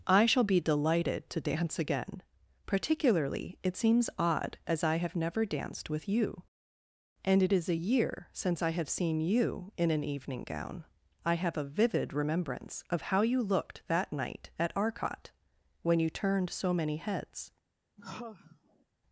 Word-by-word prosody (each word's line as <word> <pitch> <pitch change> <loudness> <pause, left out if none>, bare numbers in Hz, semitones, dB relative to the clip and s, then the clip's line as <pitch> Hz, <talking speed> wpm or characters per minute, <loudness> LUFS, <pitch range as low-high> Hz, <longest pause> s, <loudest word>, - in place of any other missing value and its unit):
"I 195 +3 +8
shall 250 +1 +6
be 195 -4 +4
delighted 160 +1 +1
to 165 - -3
dance 170 +1 -1
again; 160 +3 -3 0.4
particularly 195 - +1
it 185 -1 -1
seems 230 +1 +4
odd 170 -1 0
as 165 -1 -1
I 160 -1 +3
have 170 0 -3
never 170 +7 0
danced 205 - -5
with 155 +5 -4
you. 205 -3 0 0.8
And 190 0 +5
it 185 +2 +3
is 180 -2 +2
a 170 - +3
year 190 +2 0
since 175 -3 -2
I 165 - +2
have 165 -2 -2
seen 160 -1 0
you 200 +1 0
in 170 -2 +2
an 155 -2 +1
evening 135 -3 -5
gown. 75 -2 -8 0.4
I 170 - +4
have 170 -1 -1
a 145 - -2
vivid 210 - +1
remembrance 150 -2 -2
of 170 -2 0
how 190 +1 +2
you 245 +3 +3
looked 195 -5 -1
that 170 +3 +1
night 130 -4 -6
at 170 +1 0
Arcot, 220 +3 -3 0.5
when 170 0 +3
you 160 - +3
turned 195 +1 0
so 185 -2 -1
many 155 -4 0
heads." 200 +6 -6
170 Hz, 160 wpm, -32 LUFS, 160-195 Hz, 0.8 s, I